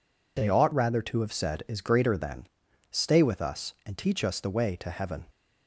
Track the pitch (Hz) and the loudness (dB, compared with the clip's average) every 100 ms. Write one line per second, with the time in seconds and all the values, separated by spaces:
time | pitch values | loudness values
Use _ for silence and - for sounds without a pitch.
0 | _ _ _ - 107 98 151 147 117 117 | _ _ _ -2 2 4 4 4 2 0
1 | - 117 107 - 82 78 - 104 - 120 | 0 -2 -2 -2 -4 -4 -6 -8 2 4
2 | 127 95 73 65 - _ _ _ _ - | 4 0 -4 -8 -16 _ _ _ _ -6
3 | - 160 139 95 73 - - _ - 98 | 4 6 6 2 -4 -6 -12 _ -14 -4
4 | 95 98 101 - 101 104 113 87 87 - | -2 0 -2 -2 -4 0 -2 -2 -8 -6
5 | 95 78 80 _ _ _ | -6 -6 -10 _ _ _